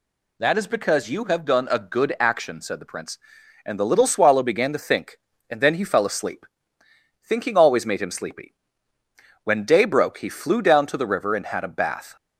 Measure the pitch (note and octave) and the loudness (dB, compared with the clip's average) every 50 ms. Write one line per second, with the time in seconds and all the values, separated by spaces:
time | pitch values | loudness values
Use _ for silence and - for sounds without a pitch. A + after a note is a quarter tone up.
0 | _ _ _ _ _ _ _ _ A2 B2+ E3+ G#3 G#3 - A#3 A3 - F#3 D#3+ C#3+ | _ _ _ _ _ _ _ _ -2 0 0 0 -2 -4 -8 -4 0 0 0 0
1 | - G#2 C#3 G3+ A#3+ F#3+ E3+ E3+ D#3+ C#3 C3 B2+ B2+ A#2+ A#2+ A#2 G#2 F#2 - A#2+ | 0 -4 -6 -6 -4 -4 -4 -4 0 0 0 0 0 -2 -4 -4 -4 -4 -2 -2
2 | C#3 D3 - - A#2+ A#2 A#2 - - - E2 D#2+ - - F#2 D#2+ D#2 - - E2+ | 0 -2 0 0 0 0 0 -2 -10 -14 -14 -14 -10 -12 -12 -12 -12 -14 -14 -14
3 | D#2+ - - _ _ _ - - _ _ _ _ _ - G#2+ F#2+ G2+ A2 F3 G#3 | -12 -12 -16 _ _ _ -20 -20 _ _ _ _ _ -10 -6 -4 0 0 2 2
4 | B3+ B3+ - - G3+ D3 C3+ C3+ B2+ B2 G#2 A2 B2 C#3 D3 C#3+ - - C#3 F#2+ | 2 0 2 6 6 6 6 6 2 0 -2 -2 -4 -4 -4 -8 -2 -2 -2 -2
5 | - - - _ _ _ _ _ _ _ A#2 A2 C3 D3 E3 E3+ G3+ - - A#2 | -2 -10 -20 _ _ _ _ _ _ _ -4 2 2 2 2 2 -4 2 2 2
6 | G2+ G2 - - - F#2 - - - _ _ _ _ _ _ _ _ _ _ _ | 2 2 -4 -4 -6 -8 -8 -10 -20 _ _ _ _ _ _ _ _ _ _ _
7 | _ _ _ _ _ _ A3 A#3+ - B3+ A3 F#3 D#3+ D3 B2 A#2 A2 A2 G2+ F#2 | _ _ _ _ _ _ -4 -4 -4 0 4 6 6 6 6 2 0 -2 -4 -4
8 | G2+ F2+ - - G2+ E2 - - - _ _ _ _ _ _ _ _ _ _ _ | -4 -6 -6 -8 -10 -10 -10 -12 -20 _ _ _ _ _ _ _ _ _ _ _
9 | _ _ _ _ _ _ _ _ _ - G#2+ A2 G2+ G#2+ D#3 F#3 A#3 G#3 D3 B2 | _ _ _ _ _ _ _ _ _ -2 -2 -2 2 4 4 4 4 4 4 2
10 | F2 F2 - - - F#2+ - - - C#3+ G3 A#3+ G3 F#3 D#3 D3 C#3+ - - C3+ | 2 2 -2 -8 -10 -10 -10 -8 -4 -2 -2 0 4 4 4 4 4 0 -4 -6
11 | C3 G2 G2+ F2 G2+ G2+ G#2+ G#2 F#2 - A2+ F#2 E2+ F2+ D#2+ - F2 D#2+ C2 - | -2 -2 -2 -2 -2 -4 -4 -4 -6 -6 -8 -8 -8 -8 -4 -4 -4 -4 -4 -8
12 | - - - _ _ _ _ | -14 -18 -20 _ _ _ _